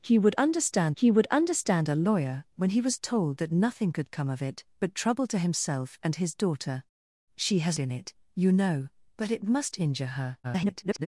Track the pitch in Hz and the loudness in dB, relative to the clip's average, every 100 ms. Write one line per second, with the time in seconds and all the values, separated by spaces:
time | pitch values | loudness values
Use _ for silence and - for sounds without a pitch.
0 | - 226 208 - 285 320 - 202 160 147 | 4 6 6 4 0 0 0 0 0 4
1 | 240 214 208 285 339 339 - 175 151 147 | 4 6 4 2 2 0 0 2 2 0
2 | 185 208 135 131 - - 190 214 247 - | 2 0 0 -4 -10 -2 0 2 0 -4
3 | - 233 156 139 165 170 226 - 190 156 | -2 0 0 -2 0 2 2 0 -2 -2
4 | 143 - 139 131 135 - - _ 185 - | -6 -4 -4 -4 -6 -8 -20 _ -6 -2
5 | 226 240 254 202 175 165 - 139 131 - | -2 0 -2 0 0 -2 -2 -4 -4 -4
6 | 165 151 180 - 190 147 - 131 - _ | -4 -2 -4 -2 -2 -2 -6 -8 -10 _
7 | _ _ _ - - 196 160 156 131 123 | _ _ _ -8 -2 0 0 -2 -4 -6
8 | - _ _ - 185 185 196 147 135 _ | -10 _ _ 0 4 4 2 0 -4 _
9 | - - 214 226 202 262 285 - 156 131 | -20 -8 -4 -2 0 -2 -2 -2 -2 -2
10 | 131 131 131 127 123 170 196 190 190 - | -4 -4 -6 -6 -4 -2 -2 -4 -6 -4
11 | - | -6